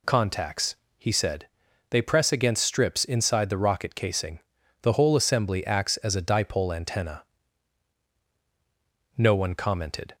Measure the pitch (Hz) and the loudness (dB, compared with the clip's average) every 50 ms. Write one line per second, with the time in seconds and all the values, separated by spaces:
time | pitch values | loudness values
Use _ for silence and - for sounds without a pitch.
0 | _ - - 123 110 98 - - 85 73 - - - - - _ _ _ _ _ | _ 2 2 2 2 0 -2 -4 -6 -6 -4 -6 -6 -6 -6 _ _ _ _ _
1 | - 117 101 - - 85 73 78 - _ _ _ _ _ _ _ _ _ - 120 | -4 -2 0 0 0 -2 -4 -6 -12 _ _ _ _ _ _ _ _ _ 0 0
2 | 113 - - 160 147 - 151 123 127 120 110 - - - - - 123 90 - - | 0 4 2 2 2 2 0 2 2 0 2 0 -2 -2 2 2 0 0 0 -4
3 | - - 127 117 - - 120 110 104 95 104 95 101 104 98 - - 92 _ - | -4 -2 0 0 2 2 2 2 2 0 0 0 2 0 0 0 -4 -10 _ -6
4 | - 92 - - - 80 78 - _ _ _ _ _ _ _ _ - 120 110 - | -6 -4 -4 -4 -6 -6 -12 -14 _ _ _ _ _ _ _ _ 0 2 4 4
5 | 147 151 151 131 - - 135 117 104 95 95 92 - 107 104 98 98 - - - | 4 4 4 4 2 2 2 0 0 0 -2 -2 0 0 0 0 0 -2 -4 -2
6 | - 110 95 98 85 - 104 107 101 - - 98 95 90 85 85 85 - - 107 | -2 -2 -2 -2 0 2 2 2 0 0 -2 -2 -2 -2 -4 -6 -8 -6 -4 -4
7 | 90 80 73 73 - _ _ _ _ _ _ _ _ _ _ _ _ _ _ _ | -6 -6 -10 -12 -16 _ _ _ _ _ _ _ _ _ _ _ _ _ _ _
8 | _ _ _ _ _ _ _ _ _ _ _ _ _ _ _ _ _ _ _ _ | _ _ _ _ _ _ _ _ _ _ _ _ _ _ _ _ _ _ _ _
9 | _ _ _ - 113 110 104 95 95 92 90 - - 104 98 87 82 80 - - | _ _ _ 2 4 4 4 4 0 -2 -4 -4 -2 -2 -2 -2 -4 -8 -8 -10
10 | - - - _ | -12 -14 -16 _